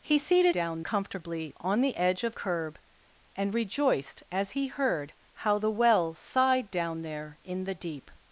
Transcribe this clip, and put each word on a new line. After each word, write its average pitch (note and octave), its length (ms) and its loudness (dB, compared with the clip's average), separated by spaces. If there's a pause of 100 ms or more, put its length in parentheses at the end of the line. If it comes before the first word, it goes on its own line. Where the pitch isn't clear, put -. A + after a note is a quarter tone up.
He D4+ 160 2
seated F4+ 380 4
down E3 320 -2
comfortably E3+ 720 -4
on G3+ 240 2
the C#4 140 2
edge F3+ 280 2
of A#3 120 -4
curb, E3 460 -4 (560)
and G3+ 200 -2
rejoiced A3+ 760 0
as G3 220 -2
he C#4 180 -2
heard G#3 460 -2 (220)
how G#3 240 0
the G#3+ 120 0
Well G3+ 440 4
sighed C4 560 0
down E3+ 320 -2
there D3+ 420 -8
in F#3 200 -4
the F#3 100 -2
deep. D#3 360 -8 (220)